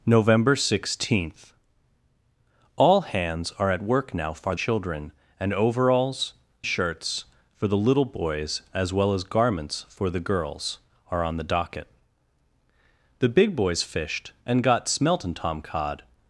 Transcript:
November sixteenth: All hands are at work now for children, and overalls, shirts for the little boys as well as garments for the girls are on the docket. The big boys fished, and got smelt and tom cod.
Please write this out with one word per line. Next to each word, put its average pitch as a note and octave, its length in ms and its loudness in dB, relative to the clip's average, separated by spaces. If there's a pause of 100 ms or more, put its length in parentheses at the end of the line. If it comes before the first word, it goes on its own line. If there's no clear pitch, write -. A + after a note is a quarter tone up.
November A2+ 480 6
sixteenth: - 960 -2 (1200)
All F3+ 260 6
hands E2+ 580 -4
are G2 100 2
at F#2 140 0
work B2 320 -2
now D#2 180 -2
for F#2 220 -4
children, E2+ 580 -4 (280)
and G2 120 -2
overalls, B2+ 840 0 (300)
shirts - 580 -4 (300)
for - 120 -4
the G2+ 120 2
little C3 260 2
boys D#2 560 -4 (140)
as F#2 180 -2
well G2 220 2
as F#2 100 -4
garments G#2 640 -2
for F#2+ 220 -4
the F2+ 100 -4
girls D#2+ 600 -4 (300)
are F2 140 0
on E2 140 -2
the D#2+ 60 -6
docket. E2+ 440 -4 (1300)
The B2 100 4
big G3 260 4
boys F#2 260 0
fished, - 520 -6 (100)
and B2 180 0
got A#2+ 240 2
smelt E3+ 380 0
and F2 100 -4
tom D#2+ 280 -4
cod. D2+ 400 -6 (280)